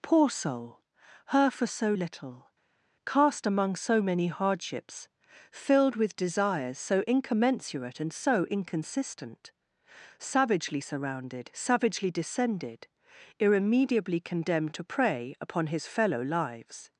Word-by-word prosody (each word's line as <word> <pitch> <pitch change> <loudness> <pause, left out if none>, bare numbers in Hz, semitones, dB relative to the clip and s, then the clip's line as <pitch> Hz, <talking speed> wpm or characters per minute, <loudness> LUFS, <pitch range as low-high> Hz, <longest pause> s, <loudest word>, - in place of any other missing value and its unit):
Poor 315 -3 +5
soul, 120 - -6 0.5
her 275 0 +5
for 245 -1 -2
so 215 -1 0
little, 155 -10 -6 0.5
cast 285 -1 +3
among 195 -2 +1
so 225 +4 +2
many 175 -3 +1
hardships, 195 +1 -3 0.4
filled 275 -2 +4
with 220 -4 -1
desires 180 -8 -1
so 195 -1 +1
incommensurate 235 - 0
and 155 +1 -4
so 235 - +2
inconsistent; 200 - -6 0.7
savagely 205 - +1
surrounded, 130 -4 -7
savagely 235 -6 +1
descended, 170 - -3 0.5
irremediably 210 -2 +3
condemned 165 -3 -2
to 175 - -8
prey 170 - -1
upon 165 -3 -3
his 160 -1 -4
fellow 210 - +1
lives. 140 -5 -5
190 Hz, 110 wpm, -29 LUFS, 155-235 Hz, 0.7 s, Poor